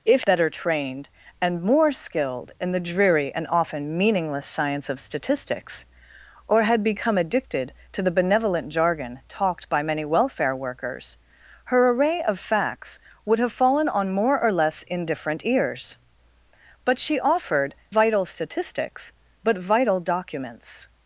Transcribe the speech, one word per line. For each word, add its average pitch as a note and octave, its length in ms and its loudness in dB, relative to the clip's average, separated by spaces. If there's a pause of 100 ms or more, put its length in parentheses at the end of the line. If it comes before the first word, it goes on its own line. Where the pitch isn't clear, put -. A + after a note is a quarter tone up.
If B3+ 220 6
"better E3+ 240 4
trained," C#3+ 580 -4 (320)
and F3 220 0
more C#4+ 300 4
skilled C3+ 680 -4
in F#3 120 -2
the F3+ 80 0
dreary F3 560 2
and E3 100 -4
often D#3+ 500 -2
meaningless E3 520 0
science C#3+ 420 -2
of C3+ 100 -4
statistics, - 880 -4 (640)
or A3 160 4
had A3 180 2
become G#3 380 0
addicted D#3+ 520 -2 (200)
to - 100 -4
the F3+ 160 2
benevolent F#3 520 2
jargon D3+ 580 -2
talked - 420 -2
by D3+ 140 0
many D#3 200 -2
welfare D#3 520 0
workers, B2+ 600 -8 (500)
her B3+ 240 4
array D4 340 2
of F#3+ 160 -2
facts - 580 -2 (260)
would A3 140 2
have A#3 140 0
fallen C#4 360 2
on G3 220 -2
more A3 320 0
or - 100 2
less D#3+ 300 2
indifferent D#3+ 640 -4
ears. F3 540 -2 (840)
But B3+ 140 2
she - 220 -2
offered D#3+ 560 0 (160)
vital A3 320 4
statistics, - 880 -4 (320)
but G#3+ 140 2
vital G3 420 2
documents. D#3+ 880 -6 (180)